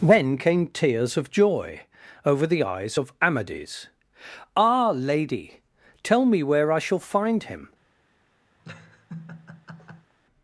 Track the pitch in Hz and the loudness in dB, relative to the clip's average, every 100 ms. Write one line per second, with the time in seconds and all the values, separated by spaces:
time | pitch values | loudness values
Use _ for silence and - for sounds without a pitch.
0 | 170 214 131 135 170 175 170 - 151 113 | 6 6 4 0 2 2 -2 0 0 0
1 | 120 - 143 - 202 147 82 78 - _ | -2 -4 -4 2 2 2 -6 -14 -20 _
2 | - - 147 139 160 170 107 92 107 - | -20 -4 0 0 0 0 -2 -4 -4 -4
3 | 131 _ 170 139 90 78 76 - - _ | -4 _ 0 0 -6 -10 -12 -16 -18 _
4 | _ _ - - - - 220 254 233 139 | _ _ -20 -20 -6 0 2 2 0 -2
5 | 135 151 147 110 76 - _ _ _ _ | 0 -2 -2 -6 -8 -20 _ _ _ _
6 | - 233 262 196 143 147 151 160 - 185 | 0 2 4 2 4 2 4 0 0 -4
7 | - 202 220 226 - 85 71 _ _ _ | 0 -2 0 -2 -4 -14 -14 _ _ _
8 | _ _ _ _ _ _ - - - _ | _ _ _ _ _ _ -20 -20 -20 _
9 | _ 170 - - - - - - - - | _ -18 -16 -20 -20 -20 -20 -20 -20 -20
10 | _ _ _ _ | _ _ _ _